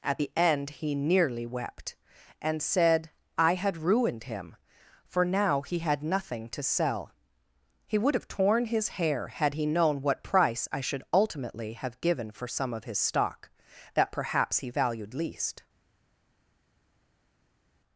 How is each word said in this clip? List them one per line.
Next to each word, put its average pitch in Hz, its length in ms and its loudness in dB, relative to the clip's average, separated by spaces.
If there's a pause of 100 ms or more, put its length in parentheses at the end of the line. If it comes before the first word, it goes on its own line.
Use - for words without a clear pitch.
At 143 160 0
the 147 200 -2
end 147 340 2
he 151 240 -4
nearly 139 500 2
wept, - 520 -8 (440)
and 156 220 0
said 165 480 4 (260)
I 165 180 4
had 180 220 -2
ruined 165 480 2
him; 95 340 -8 (500)
for 180 180 0
now 180 380 2
he 170 160 -4
had 151 240 0
nothing 151 480 -4
to - 120 -8
sell. 120 500 -2 (760)
He - 100 -2
would 226 180 2
have - 140 -4
torn 220 380 2
his 220 340 -2
hair 143 280 0
had 139 260 -2
he 151 120 -2
known 151 360 2
what 135 220 0
price 139 460 2
I 139 120 -4
should 131 320 -4
ultimately 127 600 0
have 120 280 -6
given 131 300 0
for - 160 -8
some 127 260 -2
of 113 100 -6
his 110 160 -6
stock, - 520 -2 (420)
that 143 180 2
perhaps - 480 -2
he 127 100 -6
valued 117 440 -2
least. - 500 -6 (2250)